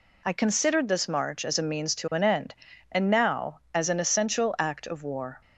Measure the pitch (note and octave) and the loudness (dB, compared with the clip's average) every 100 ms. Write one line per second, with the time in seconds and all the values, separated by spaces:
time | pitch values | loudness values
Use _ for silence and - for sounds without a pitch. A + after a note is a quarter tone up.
0 | _ _ F#3+ F3+ A3 G3+ D4+ D#4+ A#3+ F#3 | _ _ -4 0 2 2 2 2 2 0
1 | - D3+ C#3 D3 D#3+ D#3 D#3+ D3+ D#3 - | 0 0 -2 -4 -2 -2 -2 -2 -4 -4
2 | - D#3+ G#3 F3 - - - - _ F#3 | -2 2 4 2 -2 -16 -20 -20 _ 0
3 | F#3+ G#3+ A3+ C3+ - D3+ _ E3+ E3 F3 | 4 4 4 0 -4 -10 _ -2 0 0
4 | E3 - G#3+ - A3+ - D#3 D3 - E3 | 0 0 0 0 0 0 -2 -2 -8 -8
5 | D3 C3+ B2+ B2+ _ | -6 -6 -6 -10 _